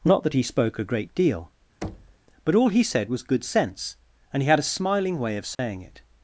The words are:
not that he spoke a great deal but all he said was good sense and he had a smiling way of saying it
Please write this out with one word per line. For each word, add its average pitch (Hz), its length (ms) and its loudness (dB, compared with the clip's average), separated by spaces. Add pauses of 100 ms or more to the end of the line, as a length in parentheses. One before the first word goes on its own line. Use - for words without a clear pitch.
not 180 200 4
that 147 100 0
he 131 100 2
spoke 113 360 -2
a 110 40 -4
great 107 300 -6
deal 113 380 0 (920)
but 156 100 2
all 240 140 4
he 220 140 4
said 107 280 -2
was 123 140 -4
good - 220 0
sense - 520 -2 (360)
and 139 100 -2
he 135 60 0
had 151 100 6
a 147 40 0
smiling 190 560 -2
way 110 180 -2
of 101 100 -8
saying 104 360 -6
it - 180 -20 (220)